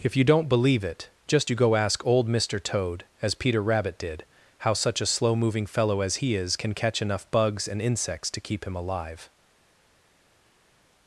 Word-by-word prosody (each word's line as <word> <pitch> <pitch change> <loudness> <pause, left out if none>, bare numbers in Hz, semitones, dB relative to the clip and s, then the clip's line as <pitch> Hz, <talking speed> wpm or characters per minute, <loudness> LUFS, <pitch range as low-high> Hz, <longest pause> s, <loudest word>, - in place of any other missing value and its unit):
If - - -1
you 130 - +7
don't 155 +1 +5
believe 125 -2 +4
it, 80 - -8 0.2
just 150 -4 +3
you 125 - 0
go 115 -2 +5
ask 105 +2 +1
Old 120 -1 +4
Mister 110 -3 0
Toad, 90 -3 -3 0.2
as 105 -3 0
Peter 120 -4 +1
Rabbit 110 -1 -1
did, - - -9 0.3
how - - +1
such - - 0
a - - -2
slow 115 -1 +3
moving 110 -2 -1
fellow 105 -3 0
as 95 -1 0
he 125 -7 -1
is 90 -1 -1
can 105 +3 -2
catch 115 +1 -1
enough 100 -2 -4
bugs 110 -4 +1
and 100 +1 -6
insects 120 -1 -2
to - - -6
keep 105 -2 -7
him 95 - -7
alive. 85 -3 -8
110 Hz, 190 wpm, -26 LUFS, 100-120 Hz, 0.3 s, you